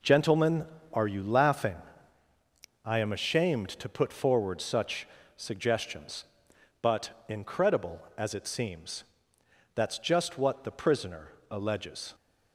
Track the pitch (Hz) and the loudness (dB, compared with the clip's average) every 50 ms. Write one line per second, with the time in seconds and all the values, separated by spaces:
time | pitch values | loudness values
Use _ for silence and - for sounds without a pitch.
0 | - - 143 147 151 165 156 160 160 160 165 160 156 - - - - - - 113 | 8 6 6 6 8 4 4 6 4 2 2 0 -4 -8 -16 -20 -20 -4 0 0
1 | 107 104 98 98 95 101 113 127 143 147 139 - - 107 87 82 - - - - | 0 0 0 -2 -2 2 4 6 6 4 4 2 -2 -4 -4 -6 -14 -20 -20 -20
2 | - _ _ _ _ _ _ _ _ _ _ _ - _ _ _ _ 110 113 113 | -20 _ _ _ _ _ _ _ _ _ _ _ -20 _ _ _ _ 0 0 2
3 | 107 107 101 - - - - 160 170 180 151 117 98 - - - - 101 - - | 2 0 -2 -4 -4 2 2 2 4 4 2 0 -2 -6 -10 -12 -12 -12 0 -2
4 | 143 - - - - 135 127 120 101 95 90 82 - - - 117 101 - - - | -2 -2 0 -2 2 2 2 2 2 0 -4 -6 -4 -2 0 0 0 -2 -6 -10
5 | - - - - - - _ - - - 110 98 - 117 113 110 - - - 80 | -10 -14 -20 -20 -20 -20 _ -14 -10 -10 -8 -2 2 2 2 2 0 -8 -10 -14
6 | 76 - - - - _ _ _ _ _ _ _ - _ _ _ - 117 113 104 | -12 -12 -14 -14 -14 _ _ _ _ _ _ _ -20 _ _ _ 2 2 2 2
7 | - - - - - - 107 104 98 - - - 180 208 185 117 95 85 85 80 | -4 -10 -14 -18 -10 -8 -8 -8 -8 -8 -2 2 2 2 2 2 -2 -6 -10 -14
8 | - - - - 107 107 - 98 - - - - 120 104 87 80 82 - - - | -16 -16 -6 -6 -4 -4 -4 -6 -8 -8 -6 -4 -4 -6 -6 -12 -12 -12 -12 -12
9 | - _ _ _ _ _ _ _ _ _ _ _ _ _ _ - 110 - - - | -14 _ _ _ _ _ _ _ _ _ _ _ _ _ _ 0 0 0 -2 -8
10 | - - 165 175 170 - - 131 135 135 131 - - 107 - - - 165 147 120 | -2 2 2 2 2 -2 -4 0 0 0 0 -2 -10 -12 -10 0 2 2 2 2
11 | - 92 87 78 73 - - - _ _ 113 101 101 107 107 98 - 82 - - | 0 -10 -10 -12 -14 -18 -20 -20 _ _ -8 -4 -2 -2 -2 -2 -6 -10 -12 -12
12 | - - - _ _ _ _ _ _ _ | -14 -14 -16 _ _ _ _ _ _ _